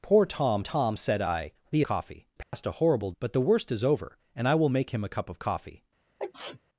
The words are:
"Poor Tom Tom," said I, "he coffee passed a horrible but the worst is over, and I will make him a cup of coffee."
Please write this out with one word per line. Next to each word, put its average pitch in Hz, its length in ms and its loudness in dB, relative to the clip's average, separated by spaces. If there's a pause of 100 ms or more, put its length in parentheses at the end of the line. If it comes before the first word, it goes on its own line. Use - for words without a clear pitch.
"Poor 202 240 6
Tom 117 380 0
Tom," 113 360 0
said 104 260 0
I, 82 300 -2 (180)
"he 151 140 2
coffee - 500 -4
passed - 320 -14
a 95 60 -2
horrible 117 460 2
but 123 140 -6
the 135 80 2
worst 180 320 2
is 110 120 -2
over, 139 320 0 (200)
and 120 100 -4
I 143 100 4
will 160 120 4
make 131 220 0
him 107 160 -4
a 95 40 -8
cup - 200 -6
of 87 100 -12
coffee." - 460 -6 (920)